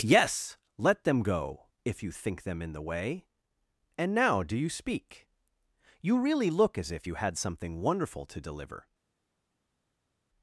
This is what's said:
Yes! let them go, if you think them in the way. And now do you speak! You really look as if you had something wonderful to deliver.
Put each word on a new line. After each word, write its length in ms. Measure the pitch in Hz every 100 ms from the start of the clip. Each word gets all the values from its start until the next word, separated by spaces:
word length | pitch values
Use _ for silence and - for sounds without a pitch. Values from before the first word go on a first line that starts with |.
Yes! 540 | 110 185 - - - - _ -
let 260 | 131 208
them 180 | - 131
go, 460 | 104 87 69 71 _ _
if 160 | - 101
you 100 | 98
think 300 | - 110 85
them 200 | - 85
in 120 | 85
the 80 | 76
way. 440 | 78 85 104 180 _ _ _ _ _ _ _ -
And 180 | 180
now 260 | 214 254 104
do 160 | 82 113
you 120 | 156
speak! 580 | - - 233 _ - _ _ _ _ _ _ - _
You 180 | 170 247
really 300 | 269 311 196
look 280 | 160 214 -
as 140 | 82
if 160 | 82
you 100 | 87
had 220 | 82 104 82
something 440 | 95 85 87 82
wonderful 440 | 110 190 156 71 71
to 120 | 82
deliver. 500 | 73 73 71 - _ _ _ _ _ _ _ _ _ _ _ _ _ _ _ _